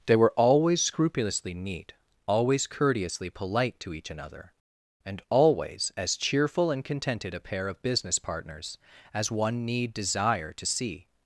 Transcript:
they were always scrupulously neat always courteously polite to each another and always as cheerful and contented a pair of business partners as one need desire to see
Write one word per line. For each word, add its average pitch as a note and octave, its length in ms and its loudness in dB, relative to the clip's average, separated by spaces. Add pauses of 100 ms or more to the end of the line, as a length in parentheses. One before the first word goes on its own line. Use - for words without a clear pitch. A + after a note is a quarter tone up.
they A#2 100 6
were A2+ 200 6
always D3+ 460 6
scrupulously A2 720 -2
neat F2+ 400 -8 (340)
always A#2+ 400 2
courteously G2+ 640 0
polite G#2+ 520 -2
to F2 120 -10
each D#2 160 -12
another - 440 -14 (520)
and G2 240 -8
always B2 680 2
as - 220 -2
cheerful D3+ 540 0
and C3+ 120 -4
contented A#2+ 500 -6
a F2 60 -10
pair F#2+ 280 -6
of F#2+ 140 -8
business A#2 380 -2
partners D#2+ 580 -8 (360)
as A2 180 -2
one A#2 340 0
need A#2+ 280 -2
desire G2+ 600 -2
to - 120 -14
see G2 420 -4 (180)